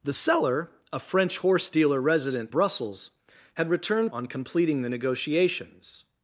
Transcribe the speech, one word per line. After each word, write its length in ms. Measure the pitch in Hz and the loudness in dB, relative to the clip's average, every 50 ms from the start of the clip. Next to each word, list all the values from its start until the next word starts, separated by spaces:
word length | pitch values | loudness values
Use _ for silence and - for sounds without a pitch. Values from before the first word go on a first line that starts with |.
| - | 0
The 100 | 139 139 | 0 0
seller 580 | - - 311 330 330 165 131 123 147 170 - _ _ _ _ | 2 4 4 4 2 2 0 0 -2 -4 -8 _ _ _ _
(a 60 | - | -10
French 400 | 131 - - - 190 190 180 - | -10 -8 0 2 2 2 2 -2
horse 320 | - - 185 190 175 - - | 0 2 2 2 2 0 0
dealer 320 | - 156 156 143 143 135 | 2 2 4 4 2 2
resident 500 | 131 156 165 160 131 139 127 120 113 | 2 2 2 2 0 -2 -4 -4 -6
Brussels) 640 | 113 - 151 196 196 - - 123 104 98 92 - - _ _ _ _ - - - _ _ | -2 0 0 0 2 0 -4 -4 -6 -6 -10 -14 -14 _ _ _ _ -20 -20 -20 _ _
had 140 | - 165 165 | -4 0 0
returned 440 | 175 170 - - 208 220 226 226 | 0 -2 0 0 0 0 0 0
on 180 | 120 120 123 | -2 -6 -8
completing 560 | 120 - 131 131 - - 170 170 160 147 135 123 | -6 -8 -10 -10 -2 0 2 2 2 2 0 0
the 60 | 120 | -2
negotiations. 1160 | 123 120 123 131 127 123 - 151 147 165 185 170 - - 120 110 - - - - - - - _ _ _ | -4 -2 -2 -2 -2 -2 -2 0 2 2 2 2 0 -4 -10 -12 -18 -20 -18 -18 -18 -18 -20 _ _ _